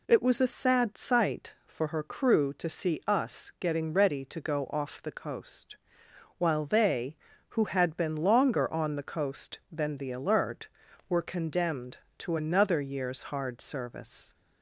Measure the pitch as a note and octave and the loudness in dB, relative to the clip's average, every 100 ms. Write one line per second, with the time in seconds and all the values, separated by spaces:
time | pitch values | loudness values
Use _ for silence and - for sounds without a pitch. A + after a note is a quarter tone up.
0 | - A3+ B3+ B3 B3+ - B3+ B3+ A#3 - | 4 4 4 2 0 0 2 2 0 -4
1 | - B3 E3+ A#2+ - - _ - D3+ D#3+ | 0 2 2 -2 -10 -20 _ -4 -2 -2
2 | - - C4 F#3+ C#3 C#3+ E3 - F#3 D#3 | -4 0 4 6 4 -2 -8 -2 -2 -2
3 | - G3 A#2 - - _ F3 D#3+ D#3+ E3 | 0 0 -2 -8 -18 _ -2 0 0 2
4 | G3+ C#3+ C3+ E3 C#3+ C#3+ C#3 D3+ C#3+ - | 2 2 -6 -6 -2 -2 0 -4 -4 -8
5 | D3+ - D#3 A#2+ - - - - _ _ | -10 -8 -8 -8 -10 -18 -18 -20 _ _
6 | - - - _ E3+ D3+ D3 G#3+ G#3 B2+ | -20 -20 -20 _ 0 0 2 4 4 2
7 | B2+ - - - _ - G#3+ F#3+ F3 D#3 | -2 -8 -20 -20 _ -2 0 2 2 2
8 | D#3+ D#3 F3 A#3 C#4 F3 C3 E3 D3+ D3 | -2 2 4 6 6 2 0 0 -2 -2
9 | - E3+ C#3+ C3+ - - _ D#3 D3+ C#3 | -6 -4 -4 -4 -12 -14 _ -4 -4 -2
10 | C3 B2 D3+ G#3 A2 - - _ - - | -4 -4 2 2 0 -6 -14 _ -20 -20
11 | _ F3 - F3+ E3 F3 F3 C#3 B2 - | _ -2 0 -4 0 0 0 -2 -6 -14
12 | _ _ - E3 D#3 F3+ G3+ D#3+ C#3 C3+ | _ _ -4 -2 2 4 4 2 -2 -4
13 | B2+ C3 - C#3 C3 A#2+ - C#3 B2 A#2+ | -4 -6 -6 -4 -4 -6 -8 -6 -6 -10
14 | A2 - - _ _ _ | -14 -14 -16 _ _ _